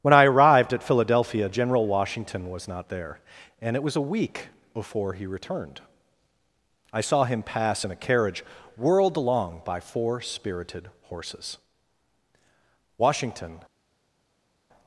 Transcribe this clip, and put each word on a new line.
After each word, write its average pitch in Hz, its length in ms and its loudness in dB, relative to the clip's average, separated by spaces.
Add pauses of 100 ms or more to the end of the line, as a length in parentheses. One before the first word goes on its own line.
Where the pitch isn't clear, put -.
When 143 140 6
I 143 100 10
arrived 135 480 6
at 120 100 -4
Philadelphia, 117 640 2
General 120 380 0
Washington 98 640 -4
was 90 180 -10
not 90 220 -10
there, 85 300 -10 (420)
and 113 140 -4
it 135 80 -2
was 151 120 -4
a 151 60 0
week 170 460 -4 (260)
before 101 400 -6
he 95 140 -10
returned. 95 540 -10 (1080)
I 110 100 -2
saw 139 220 2
him 117 200 -2
pass 110 420 -2
in 98 80 -6
a 87 60 -10
carriage 113 460 0 (340)
whirled 175 400 2
along 113 480 -2
by 87 160 -6
four 117 400 -4
spirited 90 680 -10 (120)
horses. - 560 -14 (1400)
Washington 110 600 -2 (1300)